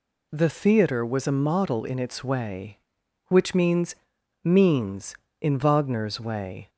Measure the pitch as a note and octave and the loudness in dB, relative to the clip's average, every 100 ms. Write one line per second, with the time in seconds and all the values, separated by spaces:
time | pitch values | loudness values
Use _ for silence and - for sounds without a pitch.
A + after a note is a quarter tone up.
0 | _ _ _ D3+ E3 - G3+ A3 F3 B2 | _ _ _ -2 -2 2 4 4 4 0
1 | A#2 C3+ D3 C#3 D3 F3+ F#3+ A#2 - B2+ | -2 -2 -2 0 0 0 -2 -4 -4 -6
2 | B2 - B2 C3 A2 F#2+ G#2+ - _ _ | -6 -6 -4 -4 -4 -8 -12 -16 _ _
3 | _ _ _ F#3 - F#3 F3 F3 F3 - | _ _ _ 2 2 0 2 0 -2 -10
4 | _ _ _ _ E3+ F#3 F#3+ C#3+ G2+ G2 | _ _ _ _ 2 4 6 2 -2 -8
5 | - - _ _ D#3 C#3 D3 D3 C#3 A#2 | -14 -20 _ _ -2 0 2 2 0 -4
6 | G#2+ G#2 A2+ A2 F#2+ G#2 G#2 | -4 -6 -6 -6 -8 -12 -16